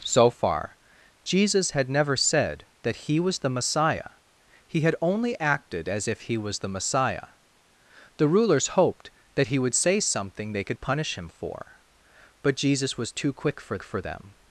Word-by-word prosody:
So 120 -2 +6
far, 120 - -3 0.5
Jesus 195 -1 +3
had 135 -3 0
never 140 0 +2
said - - +2 0.2
that - - -4
he 155 +1 +2
was 180 +1 0
the 135 - -1
Messiah. 125 -1 0 0.6
He 165 - -1
had 165 +1 +3
only 220 +8 0
acted 145 - -1
as 105 +1 -3
if 110 -4 -3
he 115 - -3
was 105 -3 -4
the - - -7
Messiah. 100 +4 -1 0.9
The 155 - +4
rulers 190 - +4
hoped - - +1 0.2
that 140 - +3
he 140 - 0
would 125 -2 +1
say 180 +4 +4
something 105 - -2
they 100 -1 -3
could 95 - -7
punish 140 -2 -2
him 85 -3 -11
for. - - -12 0.6
But 140 -1 +2
Jesus 140 -1 +1
was 115 -3 -5
too 145 -3 -2
quick 150 +1 -3
for - - -7
for - - -6
them. 100 +1 -11
135 Hz, 175 wpm, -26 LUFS, 115-160 Hz, 0.9 s, So